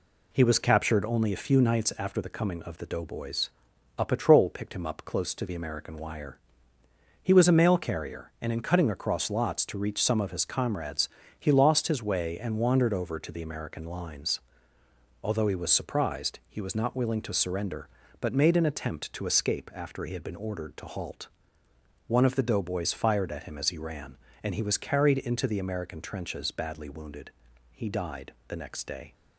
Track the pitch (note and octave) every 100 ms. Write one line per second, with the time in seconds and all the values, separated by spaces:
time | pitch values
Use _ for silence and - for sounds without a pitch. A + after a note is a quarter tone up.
0 | _ _ _ - A#2+ A#2 - G#2+ - G#2+
1 | G2+ A#2 A2 F#2+ - C3+ A#2+ A#2 G#2 -
2 | G2 - F2+ - G#2 E2+ E2+ E2 - E2+
3 | D#2+ D#2+ C#2 C#2+ - _ _ _ _ -
4 | A2+ B2 - D3+ F2+ - A2 F#2+ E2 -
5 | - - - - F2+ F2 D#2+ D#2 D#2 D#2+
6 | D#2+ D#2 D2 - _ _ _ _ _ _
7 | _ _ - F#3+ E3+ E3 E3+ F3+ - F2
8 | D2 C2 - _ A#2 A#2 - F3+ C3+ G2
9 | A2+ F2 - G#2+ A2 - - G2+ G#2 G#2
10 | - A2 G2 E2+ - - B2+ F#2+ D2 C#2
11 | - - - _ D3+ C3+ C#3+ D#3 - C#3
12 | G#2+ F#2+ E2 E2+ A#2 A2 A#2+ C3 A#2+ G2
13 | F2 D#2+ - E2+ D#2+ D#2+ D#2 - D#2+ F2+
14 | E2+ D2 C#2+ - _ _ _ _ _ _
15 | _ _ - G#2+ G#2+ F#2+ F2 - - D3
16 | A#2+ C#2 - - _ - F#2+ A2 A#2 C3
17 | A#2 A2 G#2+ - F#2 F#2+ G#2 D#2 D2 -
18 | - - A#2 B2+ D#3 E3+ D#3+ C#3+ A#2+ E2
19 | - - F#2+ - - D2 - F2 E2+ -
20 | D#2+ F2+ D#2+ F2 A2 F#2+ D#2 - D#2+ -
21 | E2 - - _ _ _ _ _ _ _
22 | - A#2+ B2+ C#3 A#2+ G#2 F2+ F2+ E2 -
23 | A2+ G#2 F2+ D2 - D2 C#2+ D#2 D#2+ D#2
24 | C2+ C2+ _ - G#2+ F2+ G#2 - - C#3+
25 | D3 C#3 B2 A#2+ A2+ G#2 F#2+ F#2 F2 D#2+
26 | - G2 E2+ D2 C#2 - D#2+ D#2 D2+ D2
27 | D2+ D2 - _ - - _ _ A2 G2+
28 | F2 C2+ C2+ - _ E2+ C#2+ - - C2+
29 | D2 _ _